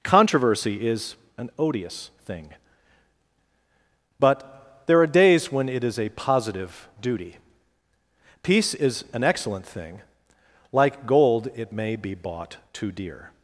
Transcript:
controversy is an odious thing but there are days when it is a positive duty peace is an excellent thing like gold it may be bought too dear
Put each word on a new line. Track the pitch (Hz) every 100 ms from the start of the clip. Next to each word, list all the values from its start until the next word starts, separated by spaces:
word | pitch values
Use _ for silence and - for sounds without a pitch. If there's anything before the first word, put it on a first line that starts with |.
controversy | - 190 220 156 123 104 110 101 113
is | 113 - - _ -
an | 120 -
odious | 156 120 85 - - _
thing | - 87 76 76 _ _ _ _ _ _ _ _ _ _ _ _ _ _ _ _
but | 135 139 - - - _ -
there | 165
are | 165
days | 175 190 170 -
when | 135 131
it | 127
is | 120 110
a | 107
positive | - - 131 110 95 90 - - _
duty | 120 113 87 - _ _ _ _ _ _ _ _ _ _
peace | - 202 208
is | - 139 117 -
an | 117
excellent | 135 185 - 98
thing | 92 - 82 95 _ _ _ _ _ _ _
like | 131 139 -
gold | 113 139 135 117 120
it | 117 113
may | 107 110
be | 110 101
bought | 92 90 85 85 - _
too | - 104
dear | 92 90 69 - _